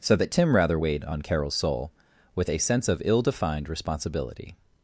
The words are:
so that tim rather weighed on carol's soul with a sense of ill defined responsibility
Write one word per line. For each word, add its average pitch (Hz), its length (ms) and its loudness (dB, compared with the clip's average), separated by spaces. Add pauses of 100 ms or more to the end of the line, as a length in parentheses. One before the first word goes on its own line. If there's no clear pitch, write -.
so 110 120 6
that 95 160 0
tim 165 240 4
rather 85 240 4
weighed 78 280 0
on 76 180 -4
carol's 73 340 -2
soul 69 360 -2 (440)
with 90 160 0
a 78 80 0
sense 120 320 0
of 87 160 0
ill 113 160 4
defined 78 480 -2
responsibility 78 880 -6 (260)